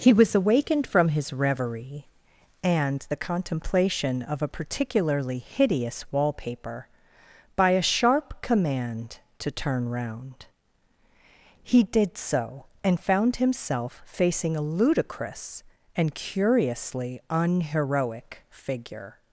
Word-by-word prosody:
He 255 Hz, +1 st, +9 dB
was 225 Hz, -1 st, +7 dB
awakened 260 Hz, -, +3 dB
from 175 Hz, -4 st, +5 dB
his 150 Hz, -2 st, -1 dB
reverie 135 Hz, 0 st, -3 dB, 0.6 s
and 145 Hz, -6 st, +1 dB
the 150 Hz, -, -2 dB
contemplation 175 Hz, -5 st, -1 dB
of 150 Hz, +3 st, -6 dB
a 150 Hz, -, 0 dB
particularly 155 Hz, -, -2 dB
hideous 125 Hz, -, 0 dB
wallpaper, 140 Hz, -4 st, -3 dB, 0.7 s
by 190 Hz, -1 st, +6 dB
a 185 Hz, 0 st, +3 dB
sharp 260 Hz, -, +3 dB
command 125 Hz, -, -1 dB, 0.2 s
to 145 Hz, -, -4 dB
turn 125 Hz, -5 st, -3 dB
round. 120 Hz, +2 st, -8 dB, 1.1 s
He 245 Hz, -1 st, +6 dB
did 205 Hz, -2 st, +1 dB
so, 130 Hz, +3 st, 0 dB, 0.2 s
and 180 Hz, -3 st, +3 dB
found 205 Hz, +6 st, +2 dB
himself 150 Hz, -, -1 dB
facing 175 Hz, -2 st, 0 dB
a 155 Hz, -, -2 dB
ludicrous 190 Hz, -, -1 dB, 0.3 s
and 160 Hz, -4 st, +1 dB
curiously 130 Hz, -, -1 dB
unheroic 150 Hz, -8 st, -1 dB
figure. 130 Hz, -3 st, -10 dB
150 Hz, 105 wpm, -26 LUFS, 130-195 Hz, 1.1 s, He